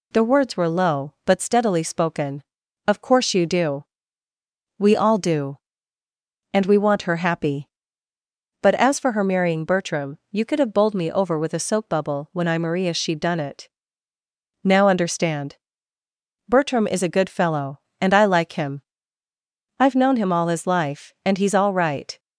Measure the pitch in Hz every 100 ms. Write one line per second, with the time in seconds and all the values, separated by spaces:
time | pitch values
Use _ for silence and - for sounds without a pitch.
0 | _ 226 226 285 262 - 170 170 185 143
1 | 143 _ - 185 - 233 226 170 160 -
2 | 165 - 143 139 _ _ _ _ - 202
3 | - 254 - 190 165 175 160 139 - _
4 | _ _ _ _ _ _ _ _ 208 214
5 | 214 220 175 156 139 139 _ _ _ _
6 | _ _ _ _ _ 196 196 202 208 202
7 | - 170 175 170 156 143 - _ _ _
8 | _ _ _ _ _ _ 196 - 254 285
9 | 262 214 196 185 175 160 160 190 - 156
10 | 139 151 _ 202 226 302 247 202 214 202
11 | 165 - 185 156 160 165 - 214 - 160
12 | 151 143 147 180 170 165 165 175 180 165
13 | - 156 175 170 143 - - _ _ _
14 | _ _ _ _ _ _ 190 190 202 180
15 | 170 - 170 151 143 - _ _ _ _
16 | _ _ _ _ - 254 277 247 214 180
17 | 180 190 190 - 170 151 139 143 _ _
18 | 190 196 208 175 165 - 143 139 _ _
19 | _ _ _ _ _ _ _ _ 269 262
20 | 262 254 190 170 170 165 185 180 147 147
21 | - _ 190 190 196 196 202 185 165 139
22 | - - _